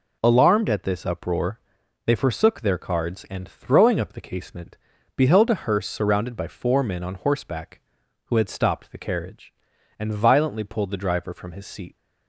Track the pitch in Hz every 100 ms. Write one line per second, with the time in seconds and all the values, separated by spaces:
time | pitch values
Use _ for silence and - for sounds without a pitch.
0 | _ _ 120 120 156 214 185 104 - 90
1 | 95 87 - 85 87 110 _ _ _ _
2 | - 117 131 - 220 - 110 90 - 85
3 | 85 92 - 95 92 _ - 143 233 196
4 | 110 - - 92 - 87 85 - _ _
5 | _ - 131 180 226 208 - 104 - -
6 | 104 104 120 110 87 - 123 135 123 90
7 | 90 95 139 143 - 80 85 - _ _
8 | _ _ _ 113 107 - 107 82 - 98
9 | - 90 87 110 - _ _ _ _ _
10 | 107 107 117 139 151 110 101 113 98 98
11 | 95 87 90 90 92 87 - - 87 _
12 | _ _